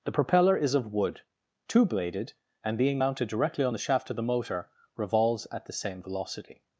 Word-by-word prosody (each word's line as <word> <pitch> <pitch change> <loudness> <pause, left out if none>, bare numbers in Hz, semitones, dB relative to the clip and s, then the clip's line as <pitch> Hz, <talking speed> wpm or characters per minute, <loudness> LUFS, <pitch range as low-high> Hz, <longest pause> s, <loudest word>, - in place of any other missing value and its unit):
The - - -3
propeller 180 +6 +5
is 140 -2 +1
of 115 -7 0
wood, 105 -1 0 0.5
two 240 +2 +7
bladed, 90 - -3 0.3
and 110 +1 -2
being 135 +2 +2
mounted 135 -3 0
directly 115 +5 0
on 125 -2 0
the 115 - -3
shaft 130 +3 0
of - - -5
the - - -1
motor, 120 -7 -2 0.3
revolves 115 0 +1
at - - -8
the - - -11
same 95 -2 -5
velocity. 95 +1 -8
120 Hz, 195 wpm, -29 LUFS, 105-135 Hz, 0.5 s, two